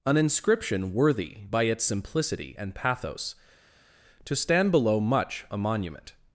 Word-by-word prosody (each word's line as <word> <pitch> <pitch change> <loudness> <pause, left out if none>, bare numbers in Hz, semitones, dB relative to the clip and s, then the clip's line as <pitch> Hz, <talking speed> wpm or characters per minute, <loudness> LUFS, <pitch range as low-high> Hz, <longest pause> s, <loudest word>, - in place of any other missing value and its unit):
An 140 +2 +3
inscription 150 - +2
worthy, 130 -4 +1
by 115 0 +2
its 115 0 0
simplicity 115 +9 -2
and 95 -2 -8
pathos, 125 0 -3 0.9
to 140 - -3
stand 170 +8 +4
below 115 - +4
much 115 +6 0
a 100 - -6
monument. 100 -8 -4
115 Hz, 130 wpm, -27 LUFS, 105-150 Hz, 0.9 s, stand